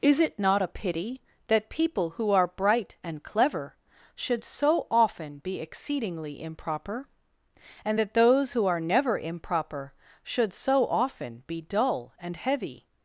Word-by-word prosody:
Is 290 +1 +6
it 320 -9 +2
not 195 0 +4
a - - 0
pity 190 +9 -5 0.2
that 220 -1 +2
people 315 - 0
who 210 +4 -1
are 180 -2 +4
bright 205 +3 +2
and 160 -3 -7
clever 240 +7 0 0.4
should 240 -3 -2
so 305 +3 +2
often 170 -11 +2
be 185 +5 -5
exceedingly 165 - -5
improper? 160 - -6 0.7
And 215 +1 0
that 220 -1 0
those 250 +3 +6
who 230 -5 +1
are 175 -3 +1
never 230 +8 +3
improper 160 -4 -4 0.3
should 230 -6 0
so 265 +5 +3
often 125 - -2
be 165 0 -6
dull 205 - -1
and 175 0 -7
heavy? 270 +6 -3
205 Hz, 145 wpm, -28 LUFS, 165-245 Hz, 0.7 s, Is